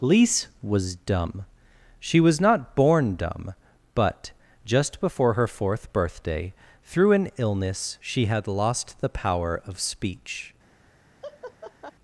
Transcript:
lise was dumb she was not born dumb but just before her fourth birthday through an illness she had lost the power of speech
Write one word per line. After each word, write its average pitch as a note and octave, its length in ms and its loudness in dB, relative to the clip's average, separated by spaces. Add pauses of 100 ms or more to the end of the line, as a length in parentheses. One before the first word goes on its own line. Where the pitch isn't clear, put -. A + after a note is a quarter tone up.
lise A3 440 4 (160)
was F#2+ 320 0
dumb F#2 480 -4 (560)
she - 200 2
was E3 220 4
not G3 340 2
born C#3 400 4
dumb E2+ 380 -8 (400)
but - 380 -2 (340)
just B2+ 340 0
before C3 340 0
her A#2+ 120 2
fourth G#2 480 -4
birthday F2 600 -4 (300)
through G3 280 2
an G3 260 2
illness G2 640 -2
she - 280 -2
had G#2+ 200 -2
lost G#2 540 -4
the C3 80 -2
power F2 580 -2
of F#2 140 -12
speech - 720 -8 (1500)